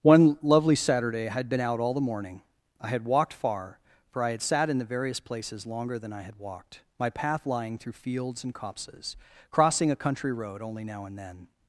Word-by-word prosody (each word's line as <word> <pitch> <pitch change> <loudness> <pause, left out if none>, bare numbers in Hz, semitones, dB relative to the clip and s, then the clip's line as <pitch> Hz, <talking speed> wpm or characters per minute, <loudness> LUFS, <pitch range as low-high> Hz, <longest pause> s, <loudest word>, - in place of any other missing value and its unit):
One 155 -1 +10
lovely 155 +1 +7
Saturday, 115 -4 +1
I - - -6
had 130 +3 -3
been 130 +2 0
out 120 -1 -1
all 120 +1 +1
the 140 - -1
morning. 100 -7 -4 0.4
I 110 - -9
had 120 -1 -3
walked 140 +6 +3
far, 95 -3 -4 0.3
for 125 - -3
I 120 - +1
had 115 -1 -6
sat 150 +7 +2
in 135 - +1
the 125 - -2
various 125 +2 -3
places 110 -3 -8
longer 120 +1 -5
than 110 -1 -11
I 100 -1 -10
had 100 +3 -15
walked, 95 -3 -13 0.2
my 120 -1 0
path 150 +4 -2
lying 120 -4 -3
through 120 +1 -11
fields 125 +1 -6
and 125 -1 -7
copses, - - -9 0.3
crossing 160 0 +5
a 140 - +1
country 135 -1 -2
road 105 -3 -8
only 110 0 -8
now 105 -2 -9
and 100 0 -13
then. 90 -2 -15
120 Hz, 215 wpm, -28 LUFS, 110-135 Hz, 0.4 s, One